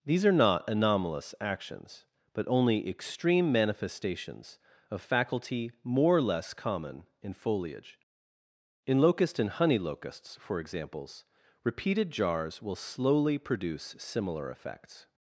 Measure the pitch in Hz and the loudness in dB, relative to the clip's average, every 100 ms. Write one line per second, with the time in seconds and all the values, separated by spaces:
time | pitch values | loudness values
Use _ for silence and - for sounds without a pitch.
0 | 143 175 202 175 110 87 - 107 107 101 | 2 4 6 8 6 6 0 2 4 2
1 | 87 76 - - 104 95 - - - - | 0 -6 -8 -8 -4 -4 -8 -14 -16 -20
2 | _ _ _ - - 127 123 107 92 92 | _ _ _ -6 2 4 6 4 0 -8
3 | - - 170 175 175 120 107 101 98 - | -12 -2 2 4 4 4 2 0 -6 -6
4 | 98 90 - 57 - - _ _ _ 98 | -6 -6 -8 -14 -18 -20 _ _ _ -12
5 | - 123 123 123 - 123 117 _ 123 127 | -2 0 0 -4 -4 -6 -6 _ -2 2
6 | 160 175 117 82 - - 120 92 76 65 | 4 4 2 -2 -4 -6 -4 -4 -6 -12
7 | 87 _ 101 92 113 104 85 58 - - | -18 _ -12 -6 -2 -2 -4 -10 -16 -20
8 | _ _ _ _ _ _ _ _ - 135 | _ _ _ _ _ _ _ _ 0 4
9 | 160 175 175 - 104 - 165 117 82 71 | 4 4 0 2 -2 2 4 4 0 -6
10 | - - - - - 92 76 87 76 78 | -10 -14 -20 -20 -6 -6 -4 -8 -8 -10
11 | 69 - _ _ _ _ 117 - 190 196 | -12 -16 _ _ _ _ -4 -2 -2 0
12 | 190 123 92 82 80 - 107 90 - - | -2 0 0 0 -4 -8 -8 -8 -10 -2
13 | 127 147 147 143 - 110 90 76 - - | 2 2 2 -2 -2 -2 -2 -6 -10 -14
14 | - 117 95 78 67 65 - - - - | -6 -4 -4 -4 -8 -8 -12 -12 -20 -20
15 | _ _ | _ _